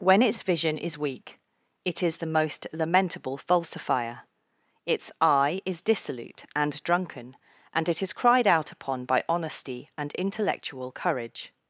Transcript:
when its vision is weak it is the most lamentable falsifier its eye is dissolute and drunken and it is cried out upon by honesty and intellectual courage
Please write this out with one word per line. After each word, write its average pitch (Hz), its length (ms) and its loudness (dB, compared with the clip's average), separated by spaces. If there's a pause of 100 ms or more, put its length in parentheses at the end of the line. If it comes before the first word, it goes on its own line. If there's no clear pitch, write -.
when 190 220 6
its 233 180 2
vision 165 380 0
is 165 180 -6
weak 143 400 -6 (480)
it 180 160 -4
is 170 160 0
the 160 160 -4
most 156 400 0
lamentable 160 640 0
falsifier 131 840 -2 (640)
its - 280 -2 (100)
eye 151 420 4
is 180 200 -6
dissolute - 640 -2 (100)
and 147 280 0
drunken 165 520 -2 (380)
and 160 120 0
it 175 160 2
is 190 120 -4
cried 247 340 4
out 165 260 4
upon 127 340 -6
by 127 220 2
honesty 147 680 -4
and 147 160 -4
intellectual 175 760 -4
courage 127 640 -4 (160)